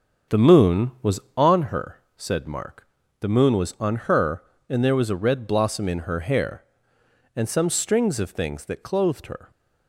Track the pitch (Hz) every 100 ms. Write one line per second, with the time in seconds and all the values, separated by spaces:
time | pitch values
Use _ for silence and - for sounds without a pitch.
0 | _ _ _ 107 127 175 95 90 127 -
1 | 107 95 _ - 151 185 131 87 - -
2 | _ _ - 85 73 71 - - _ _
3 | _ _ 101 113 135 107 90 - 107 117
4 | - 160 80 82 _ _ _ 127 131 135
5 | 113 92 110 135 104 104 107 - 98 87
6 | 82 85 80 131 62 - _ _ _ _
7 | _ _ _ - 113 - 170 - - 220
8 | 233 123 92 - 80 73 - 90 - 196
9 | 185 - - - - _ _ _